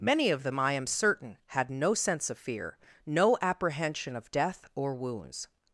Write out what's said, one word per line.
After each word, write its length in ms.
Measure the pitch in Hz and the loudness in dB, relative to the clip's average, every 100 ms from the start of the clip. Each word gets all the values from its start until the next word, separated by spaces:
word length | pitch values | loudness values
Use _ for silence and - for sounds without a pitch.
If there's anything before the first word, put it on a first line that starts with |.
Many 280 | 107 311 247 | 2 2 4
of 100 | 139 | 2
them, 160 | 135 135 | 0 0
I 160 | 135 | 0
am 140 | 139 131 | 0 -2
certain, 500 | - 214 - 120 - _ | 2 2 2 -6 -16 _
had 240 | 135 127 | -2 0
no 240 | 131 160 | 0 2
sense 360 | 220 - 160 - | 2 0 -2 -4
of 80 | 120 | -6
fear, 400 | - 110 85 - - - - | -6 -6 -8 -12 -20 -16 -2
no 320 | 151 208 247 | 4 4 4
apprehension 720 | 185 180 175 143 160 151 - 120 | 0 0 -2 -2 -4 -4 -8 -8
of 160 | - | -4
death 380 | - 170 180 - | 0 0 -2 -12
or 200 | - 139 | -4 -4
wounds. 540 | 127 127 113 69 - - _ _ | -2 -4 -6 -10 -14 -14 _ _